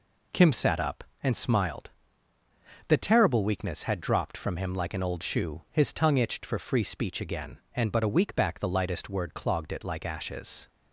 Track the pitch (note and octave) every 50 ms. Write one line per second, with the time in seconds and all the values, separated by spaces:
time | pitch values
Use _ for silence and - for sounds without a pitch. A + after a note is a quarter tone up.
0 | _ _ _ _ _ _ - - F3+ E3 C3 - - A2+ E2 D#2+ D#2 C#2+ - _
1 | - - _ _ - C3+ A#2 - - - A#2 G#2 F#2 E2 D2 - _ - _ _
2 | _ _ _ _ _ _ _ _ _ _ _ _ _ - - - - - D#3 C3+
3 | - - G#3+ A#3+ A3 D#3+ B2 A2+ G2 G#2 G#2+ - - F#2+ D2+ - - - G#2+ F2+
4 | - - A#2 F#2 D#2+ - - - - G#2 F2+ E2 F#2+ F2+ F#2 F#2 F2 F2 - F#2+
5 | F#2 F2+ F2 E2+ - - - A#2+ F#2 E2 D2+ E2+ - _ _ D#3 C#3+ - - -
6 | D#3+ D#3 C#3+ C3 A#2+ - - - - - - G2+ - - - B2 G#2 - - -
7 | - F#2+ - - G2+ F2 F#2 D#2 C#2+ C2 - - _ _ _ B2+ A#2 G#2+ F#2 A2+
8 | A2 G#2+ G#2+ E3 G3+ - - - G#2 F2 - - - F#2 F2+ F#2+ F#2 F2 F2+ -
9 | - - G2 G2 F2 D#2+ - - - A#2+ F#2 E2 E2 - F2+ - - F#2 E2 D#2+
10 | - F2 D#2+ D#2 - - - D2+ - - - - - _ _ _ _ _